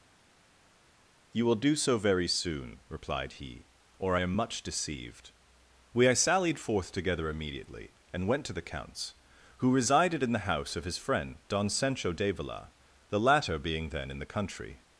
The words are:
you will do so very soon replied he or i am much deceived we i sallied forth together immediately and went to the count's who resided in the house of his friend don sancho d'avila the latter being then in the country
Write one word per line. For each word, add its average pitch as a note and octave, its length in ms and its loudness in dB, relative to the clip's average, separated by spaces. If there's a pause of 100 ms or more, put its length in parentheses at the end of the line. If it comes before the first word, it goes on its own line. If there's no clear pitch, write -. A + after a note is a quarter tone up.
(1300)
you A2+ 120 2
will A#2 100 6
do C#3 200 4
so C#3 220 2
very F#2+ 300 4
soon C#2 640 -4
replied C#2 440 -6
he B1 320 -14 (340)
or F#2 160 0
i F2+ 80 4
am F2+ 160 0
much - 280 -2
deceived - 680 -8 (640)
we B2 140 6
i B2+ 60 6
sallied E3+ 460 2
forth G2+ 320 0
together E2 380 0
immediately D2 600 -8 (200)
and F2+ 160 -2
went C3+ 180 0
to - 80 -8
the E2+ 80 -4
count's - 540 -10 (420)
who B2+ 160 2
resided C#3+ 480 4
in A#2 120 0
the G#2+ 60 0
house E2 360 -2
of D#2+ 80 -4
his F2 140 -4
friend D#2 500 -2
don G2+ 220 0
sancho B2+ 440 -2
d'avila D#2 580 -4 (400)
the G#2 80 0
latter A#2 400 4
being D#2+ 320 -4
then C2+ 180 -6
in C#2 100 -8
the D2 60 -8
country - 560 -6 (180)